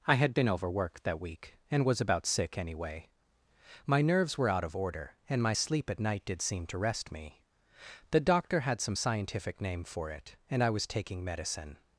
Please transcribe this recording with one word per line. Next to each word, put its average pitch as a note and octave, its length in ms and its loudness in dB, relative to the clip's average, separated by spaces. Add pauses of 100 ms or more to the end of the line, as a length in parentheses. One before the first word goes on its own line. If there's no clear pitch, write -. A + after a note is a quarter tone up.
"I D3 80 8
had C3 180 4
been B2+ 160 4
overworked F2+ 540 -2
that E2 160 0
week, E2 380 -10 (120)
and C#3+ 160 2
was B2+ 160 2
about G2 240 2
sick, - 320 -2
anyway. D#2+ 520 -8 (760)
My C#3+ 160 4
nerves E3+ 360 2
were B2+ 120 4
out F#2 140 2
of E2 120 -6
order, E2+ 400 -4 (140)
and B2+ 140 2
my A2 100 2
sleep D3+ 380 0
at G2+ 100 -4
night G#2+ 260 -2
did F#2 160 -4
seem F2 260 -4
to - 100 -8
rest A2 340 -2
me. D#2 320 -12 (680)
The D#3 100 6
doctor F3 400 4
had B2+ 200 0
some G2+ 160 -2
scientific G2+ 680 -2
name F2+ 240 -2
for D#2 260 -6
it, - 240 -14 (160)
and B2+ 120 2
I A#2 60 4
was G#2+ 180 0
taking G2 360 -6
medicine. D#2+ 540 -6 (220)